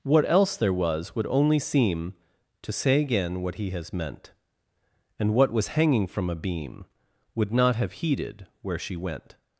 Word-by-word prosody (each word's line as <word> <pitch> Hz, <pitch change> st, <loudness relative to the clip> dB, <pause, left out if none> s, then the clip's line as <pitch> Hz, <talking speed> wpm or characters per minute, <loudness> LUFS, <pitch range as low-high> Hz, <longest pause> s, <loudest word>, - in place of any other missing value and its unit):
What 150 Hz, +2 st, +5 dB
else 190 Hz, +3 st, +4 dB
there 100 Hz, -5 st, +1 dB
was 85 Hz, -2 st, -2 dB
would 110 Hz, -, -1 dB
only 150 Hz, +3 st, +4 dB
seem 95 Hz, -, 0 dB, 0.5 s
To -, -, -7 dB
say 135 Hz, +3 st, +3 dB
again 95 Hz, -10 st, -1 dB
what 90 Hz, -1 st, -4 dB
he 105 Hz, -3 st, -4 dB
has 85 Hz, -2 st, -7 dB
meant; 80 Hz, -6 st, -7 dB, 0.9 s
And 105 Hz, 0 st, +1 dB
what 135 Hz, +3 st, +5 dB
was 110 Hz, -3 st, 0 dB
hanging 145 Hz, -, +3 dB
from 90 Hz, 0 st, -3 dB
a 85 Hz, -, -2 dB
beam 80 Hz, -3 st, -6 dB, 0.5 s
Would 110 Hz, -2 st, -1 dB
not 125 Hz, 0 st, +4 dB
have 120 Hz, -, -2 dB
heeded 130 Hz, -, -3 dB
where 90 Hz, -4 st, -4 dB
she 90 Hz, +1 st, -6 dB
went. 85 Hz, -1 st, -8 dB
105 Hz, 175 wpm, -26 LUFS, 90-130 Hz, 0.9 s, What